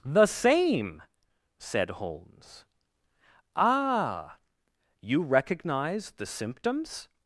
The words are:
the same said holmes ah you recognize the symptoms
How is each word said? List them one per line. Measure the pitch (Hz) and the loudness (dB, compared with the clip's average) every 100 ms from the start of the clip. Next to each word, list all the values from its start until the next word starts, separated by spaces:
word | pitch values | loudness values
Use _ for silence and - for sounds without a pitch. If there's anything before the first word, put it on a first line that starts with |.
the | 131 170 | 2 4
same | 208 - 240 320 359 180 104 78 - _ _ _ _ _ | 4 4 4 4 2 0 -2 -8 -20 _ _ _ _ _
said | - 110 92 95 | -4 -2 -2 -4
holmes | 95 78 - - - - _ _ _ _ _ _ _ - _ | -8 -10 -16 -20 -20 -20 _ _ _ _ _ _ _ -20 _
ah | - 214 269 269 240 143 87 76 - _ _ _ _ _ _ | 2 2 2 0 0 -2 -4 -10 -20 _ _ _ _ _ _
you | 98 143 | -2 -2
recognize | 156 131 - 175 170 135 151 208 - | 4 2 2 -6 -2 -2 -2 -6 -10
the | - 104 | -10 -10
symptoms | - 110 127 240 277 320 - - _ | -6 -8 -4 -4 -2 -6 -12 -16 _